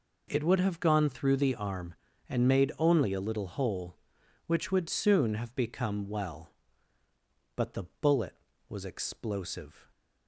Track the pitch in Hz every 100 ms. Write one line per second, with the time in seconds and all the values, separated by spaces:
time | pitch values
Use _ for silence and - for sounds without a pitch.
0 | _ _ _ 151 151 180 190 170 165 156
1 | 151 - 139 135 139 113 101 92 87 -
2 | _ _ _ 127 123 135 139 - 165 170
3 | 110 95 98 107 92 - 127 92 87 -
4 | _ _ _ _ - 165 - 185 165 -
5 | 208 196 117 107 117 - 117 - 110 104
6 | 101 107 92 76 82 _ _ _ _ _
7 | _ _ _ _ _ - 113 - 87 _
8 | 147 139 90 _ _ _ _ 107 95 -
9 | - - 113 101 87 - 76 - _ _
10 | _ _